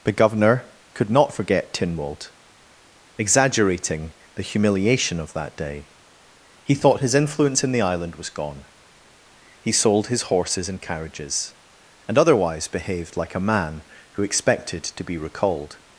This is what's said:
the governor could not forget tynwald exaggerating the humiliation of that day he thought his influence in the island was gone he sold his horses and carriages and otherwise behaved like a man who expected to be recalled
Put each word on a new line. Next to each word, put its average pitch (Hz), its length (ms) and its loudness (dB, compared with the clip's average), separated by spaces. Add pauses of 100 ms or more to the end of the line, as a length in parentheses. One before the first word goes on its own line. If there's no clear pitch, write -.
the - 80 0
governor 110 680 2 (160)
could 107 160 -2
not 139 220 4
forget 92 420 0
tynwald 78 580 -6 (840)
exaggerating 98 960 0 (220)
the - 60 -8
humiliation 104 800 0
of 78 140 -8
that 78 240 -8
day 73 340 -8 (720)
he 143 100 2
thought 139 280 4
his 127 140 0
influence 143 500 2
in 127 80 -2
the 120 80 2
island 85 340 -2
was 82 140 -12
gone 71 380 -10 (920)
he 113 140 -2
sold 107 340 4
his 123 160 -2
horses 90 460 -2
and 92 120 -8
carriages 78 760 -8 (520)
and 113 100 2
otherwise 98 520 4
behaved 87 480 -6
like 82 180 -6
a 92 60 -2
man 87 420 0 (300)
who 101 100 -4
expected - 600 -2
to - 180 -10
be 87 140 -6
recalled 78 600 -4 (200)